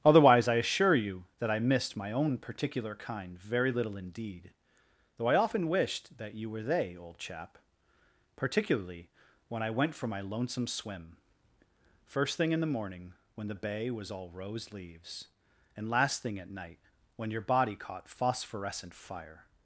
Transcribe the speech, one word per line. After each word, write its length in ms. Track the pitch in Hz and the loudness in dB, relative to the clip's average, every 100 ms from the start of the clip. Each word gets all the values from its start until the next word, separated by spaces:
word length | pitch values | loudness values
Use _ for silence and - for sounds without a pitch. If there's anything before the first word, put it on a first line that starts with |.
Otherwise 440 | 151 156 143 123 117 | 10 12 12 10 6
I 80 | |
assure 400 | 117 113 - 196 | 2 2 2 4
you 300 | 147 101 92 90 _ | 4 2 -8 -14 _
that 120 | 113 | -2
I 80 | 110 | 2
missed 360 | 120 131 - | 4 2 0
my 160 | 110 98 | -6 -4
own 260 | 117 156 123 | -2 0 -2
particular 580 | - - 139 131 110 | -6 -6 -4 -4 -6
kind 440 | 104 - 110 90 90 | -10 -8 -8 -8 -14
very 320 | 101 120 131 | -2 0 2
little 260 | 123 113 101 | 0 -2 -6
indeed, 520 | 92 87 110 90 85 _ _ _ _ _ _ - | -10 -8 -10 -10 -16 _ _ _ _ _ _ -2
though 100 | 117 | 4
I 80 | |
often 340 | 160 226 214 160 | 4 4 0 0
wished 480 | 185 131 - - 127 | 2 0 -4 -10 -14
that 160 | 107 | -12
you 160 | 110 110 | -8 -8
were 140 | 110 | -6
they, 320 | 110 170 101 87 | -2 -2 -2 -8
old 200 | 85 82 | -16 -12
chap; 400 | - 82 82 - _ _ _ _ _ _ _ | -12 -10 -12 -18 _ _ _ _ _ _ _
particularly 760 | - 131 - 214 123 90 87 85 _ _ _ _ | -4 0 0 2 0 -2 -14 -16 _ _ _ _
when 140 | 113 | -6
I 80 | 110 | -2
went 240 | 113 156 | 0 0
for 140 | 151 117 | -2 -6
my 120 | 101 | -6
lonesome 460 | 98 110 123 - | -6 -4 -4 -4
swim; 520 | 117 - 107 95 82 85 _ _ _ _ _ _ _ _ _ | -4 -6 -8 -10 -12 -20 _ _ _ _ _ _ _ _ _
first 280 | 139 139 | 0 0
thing 160 | - 160 | 2 2
in 100 | 160 | 2
the 140 | 160 | 0
morning, 380 | 127 101 90 90 - _ | -2 -4 -10 -16 -18 _
when 120 | - 104 | -8 -8
the 60 | |
Bay 380 | 95 107 104 120 | -4 -4 -4 -4
was 180 | 117 98 | -6 -8
all 220 | 98 90 | -10 -10
rose 380 | 87 95 113 - | -10 -8 -8 -10
leaves, 540 | 101 90 82 85 - - _ _ _ _ - | -12 -14 -16 -16 -16 -16 _ _ _ _ -10
and 100 | 110 | 0
last 360 | 120 139 - | 2 2 0
thing 160 | 120 101 | -6 -8
at 100 | 87 | -10
night, 300 | 98 85 82 _ _ _ | -12 -14 -16 _ _ _
when 140 | - 113 | -8 -6
your 120 | 113 | -4
body 340 | 107 127 120 | 2 2 2
caught 340 | 101 - 92 - | -2 -10 -12 -14
phosphorescent 840 | - 127 123 - 107 98 - 90 | -2 0 0 -6 -6 -6 -8 -12
fire! 500 | - - 90 78 80 _ _ | -18 -12 -12 -12 -20 _ _